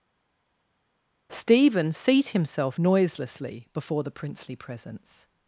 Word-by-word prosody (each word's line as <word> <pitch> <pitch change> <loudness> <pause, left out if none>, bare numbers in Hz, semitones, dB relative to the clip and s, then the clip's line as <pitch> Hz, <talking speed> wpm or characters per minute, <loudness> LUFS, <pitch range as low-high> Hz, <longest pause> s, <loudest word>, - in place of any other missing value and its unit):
Stephen 230 - +3
seat 265 - +2
himself 150 -6 -3
noiselessly 165 - -1
before 150 0 -5
the 145 - -10
princely 145 -3 -12
presence. 125 -3 -16
155 Hz, 90 wpm, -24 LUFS, 140-190 Hz, -, Stephen